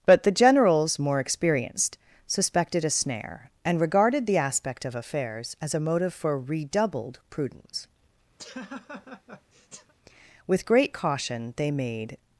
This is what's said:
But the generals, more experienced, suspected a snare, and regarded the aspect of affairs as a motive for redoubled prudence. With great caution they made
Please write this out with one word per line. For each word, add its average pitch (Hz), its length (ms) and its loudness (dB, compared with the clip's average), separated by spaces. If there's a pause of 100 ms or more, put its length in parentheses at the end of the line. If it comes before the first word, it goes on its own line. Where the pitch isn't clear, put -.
But 185 180 8
the 208 80 4
generals, 196 680 6
more 143 200 0
experienced, - 760 -2 (300)
suspected 175 580 0
a 156 40 0
snare, - 600 -6 (120)
and 170 160 0
regarded 208 460 2
the 202 120 2
aspect 139 480 -4
of 123 100 -8
affairs 117 680 -6
as 151 120 -6
a 160 60 0
motive 170 340 -2
for 147 260 -2
redoubled 147 800 -4 (100)
prudence. - 580 -8 (2500)
With 185 200 -2
great 254 280 2
caution 123 640 -4
they 147 160 -2
made 117 460 -6 (220)